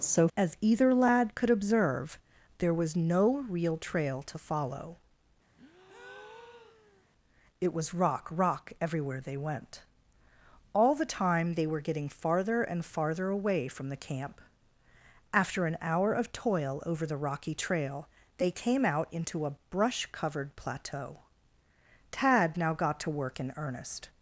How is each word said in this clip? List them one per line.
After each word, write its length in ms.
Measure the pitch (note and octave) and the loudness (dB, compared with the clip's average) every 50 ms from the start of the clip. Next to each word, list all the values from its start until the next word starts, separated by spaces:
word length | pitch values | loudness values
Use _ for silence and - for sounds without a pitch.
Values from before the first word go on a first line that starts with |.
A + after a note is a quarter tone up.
So 260 | - - - - E3 E3 _ | 0 4 4 6 4 4 _
as 220 | - G3 D#3+ - - | 2 0 0 0 2
either 340 | - A3 A#3 A3 C4 B3+ B3+ | 4 4 6 6 6 6 6
lad 420 | B3 B3+ B3 A#3+ B3 B3 A3 - | 6 6 6 6 4 2 0 0
could 140 | - B3 A#3 | -2 2 2
observe 680 | A#3+ G3+ G3+ G3+ A3+ A3+ G3 D3 B2+ B2+ C3 D#3+ - - _ _ _ - - _ _ - | 4 2 4 2 4 4 4 2 2 -2 -4 -8 -12 -16 _ _ _ -20 -20 _ _ -2
there 140 | F#3 E3+ E3+ | 0 2 2
was 240 | E3 E3+ D#3 D#3 | 2 0 0 0
no 480 | F3 E3 E3 E3+ F3+ G3+ A3+ C4 C#4+ C4+ | 0 2 2 4 4 4 4 4 0 -4
real 300 | A3+ F3+ E3+ E3+ E3 D#3+ | -4 -2 -2 0 0 -2
trail 440 | D#3+ - - - F3 D3+ C#3 C3+ C3 C#3 | -2 -6 -4 -2 0 0 0 -4 -6 -8
to 140 | - - | -10 -14
follow. 600 | D3+ - - D#3+ D3+ D3 B2+ C#3 C#3 - E3 E3+ - _ _ _ _ _ _ _ _ _ _ _ _ B3 D4+ E4+ F#4 F#4+ F#4+ F#4+ A#4+ B4 B4 B4+ G#4 G#4 G#4+ A4 A#4 A#4 A#4+ A#4+ A#4 A4+ G#4+ A4+ A4 G#4+ G#4 G4+ G4 _ _ _ _ _ _ _ _ _ _ _ _ | -14 -6 -4 -2 -2 -2 -4 -6 -8 -12 -14 -16 -18 _ _ _ _ _ _ _ _ _ _ _ _ -20 -20 _ -20 -20 -20 -20 -20 -20 -18 -18 -18 -18 -18 -18 -20 -20 -20 -20 -20 -20 -20 -20 _ _ _ _ _ _ _ _ _ _ _ _ _ _ _ _ _
It 140 | F3+ F3 - | -4 -2 -2
was 200 | E3 D#3 - - | -2 -6 -4 0
rock, 320 | F3 F#3 D#3+ C3 - - - | 2 2 2 2 -2 -6 -6
rock 400 | E3 E3 F#3+ F3 E3+ D#3+ - - - - | 0 2 2 2 2 -2 -6 -16 -6 -4
everywhere 400 | - D#3+ D#3+ D#3+ C#3+ C#3 C3 C3 | -4 -2 -2 -2 -2 -2 -6 -6
they 160 | B2+ C3 C#3 | -8 -8 -8
went. 480 | C#3 C#3+ D#3 D3 - - _ - - - _ _ _ _ _ _ _ _ _ _ - _ - - - _ _ - | -6 -4 -4 -6 -6 -8 _ -20 -20 -20 _ _ _ _ _ _ _ _ _ _ -20 _ -20 -20 -20 _ _ 4
All 220 | G3+ A3+ B3+ D4 | 6 6 6 6
the 100 | C#4+ D#4 | 2 0
time 500 | - - - G3 F3+ E3+ E3 E3 E3+ E3 | -4 -2 0 2 2 4 4 2 0 0
they 120 | E3 D#3+ | 0 0
were 140 | D#3 D#3 D3+ | 0 -2 -2
getting 260 | D3 E3 D#3 D3+ D3 | -2 -2 -2 -2 -4
farther 540 | C#3+ - - - D#3+ E3 F#3 F#3+ G#3+ A#3 A#3+ | -6 -8 -4 0 2 2 2 2 0 0 0
and 240 | A3+ - F3 E3+ D#3+ | -2 -2 -2 -4 -4
farther 420 | - - E3 D#3 D#3 D#3+ F3 F#3 | -4 -2 -2 0 0 0 -2 -2
away 400 | F#3+ G3 G3+ G3 G#3 G3 D#3+ B2 | -2 -2 0 0 0 0 0 0
from 220 | C3 - - C3 C3+ | -4 -6 -8 -8 -8
the 80 | C#3 | -8
camp. 420 | - - - C#3+ C3 C#3 D3 - - - _ _ _ _ _ _ _ _ _ _ - _ - - - _ _ - | -8 -8 -8 -6 -6 -6 -10 -12 -16 -20 _ _ _ _ _ _ _ _ _ _ -20 _ -20 -20 -20 _ _ 2
After 320 | G3+ F#3 - - G3 F3+ | 2 2 2 0 0 0
an 120 | D#3+ E3 - | 0 0 -2
hour 320 | - E3 D#3+ F3 F#3+ G#3+ - | -2 0 0 2 2 2 2
of 180 | - A3+ - | 0 -2 -2
toil 500 | - - - A#3+ G3 E3 C#3+ C3+ C3+ D3 - | -6 -2 0 0 2 2 0 -2 -4 -4 -4
over 200 | E3+ E3+ D3+ D#3+ | -4 -4 -4 -2
the 120 | D3+ D#3 | -4 -4
rocky 360 | C#3 D3 C#3+ C#3 - - D#3+ D#3 | -4 -2 -4 -4 -4 -6 -8 -6
trail 540 | - - - F#3+ E3 C#3+ C3+ C#3 C#3 D3 _ _ _ _ _ _ | -6 -2 -2 0 -2 -2 -4 -6 -8 -12 _ _ _ _ _ _
they 140 | - F3+ F3+ | -2 -2 -2
came 340 | F3 - - A#3+ B3+ C#4 B3+ | -2 -2 -2 0 2 2 2
out 240 | F#3 C#3+ D3+ E3 - | 2 2 0 -2 -2
into 340 | - E3+ E3 - - E3 D3+ | -4 -6 -6 -4 -4 -2 -4
a 100 | D3 D3 _ _ _ | -4 -6 _ _ _
brush 380 | - F#3 G#3 B3 B3 - - - - | 0 0 0 0 0 -4 -6 -6 -6
covered 420 | - - D#3 D3 D3 C#3 C#3+ _ | -4 -4 -4 -2 -4 -6 -8 _
plateau. 640 | - - - B2 C3+ _ - - C#3 C3+ - C#3+ - - _ _ _ _ _ _ _ _ _ _ _ _ _ - _ _ _ - | -10 -8 -8 -8 -6 _ -10 -8 -8 -8 -10 -12 -16 -20 _ _ _ _ _ _ _ _ _ _ _ _ _ -20 _ _ _ -6
Tad 420 | - C4 C4+ B3+ A3+ F3 E3 D#3+ | 2 4 6 6 6 6 4 2
now 180 | F3+ E3+ D#3+ D#3+ | 0 0 0 2
got 240 | - F3 D3+ D3+ - | 2 0 0 0 -2
to 80 | - E3 | -4 -4
work 320 | D3+ D3 C3+ C3 - - | -2 -2 -4 -4 -4 -6
in 100 | C3 B2+ - | -8 -6 -6
earnest. 500 | D3+ D3+ C#3 B2 C3 C#3+ - - - - - _ _ | -6 -6 -6 -6 -8 -8 -10 -10 -12 -12 -16 _ _